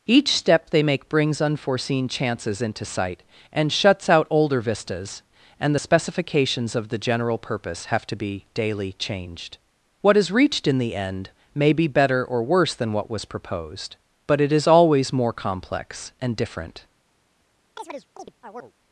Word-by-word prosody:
Each 275 +6 +6
step 165 -3 +3
they 155 -4 +4
make 140 -3 -1
brings 155 -1 +1
unforeseen 135 -3 -2
chances 120 -5 -4
into 110 -4 -5
sight, 90 -1 -5 0.3
and 150 0 0
shuts 195 +2 +4
out 160 -3 +6
older 155 -4 +3
vistas, 105 -2 -7 0.4
and 145 0 +1
the 140 - 0
specifications 150 - 0
of 115 -4 -4
the 115 - -5
general 115 +1 -1
purpose 105 -7 -8
have - - -2
to - - -6
be 100 -2 -8
daily 105 -4 -4
changed. 90 -4 -8 0.4
What 205 +1 +6
is 195 -4 +3
reached 255 - +3
in 135 -3 +2
the 115 -2 -3
end 95 0 -7 0.2
may 145 +1 +4
be 165 +1 +1
better 130 -2 +3
or 120 -1 -3
worse 175 +1 +2
than 115 -4 -4
what 105 -2 -4
was - - -6
proposed, 80 -2 -10 0.3
but 145 -1 +2
it 145 +1 +2
is 155 +1 +3
always 160 -5 +6
more 120 -4 0
complex 95 -3 -8
and 125 -3 -4
different. - - -8
130 Hz, 155 wpm, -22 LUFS, 110-155 Hz, 0.4 s, Each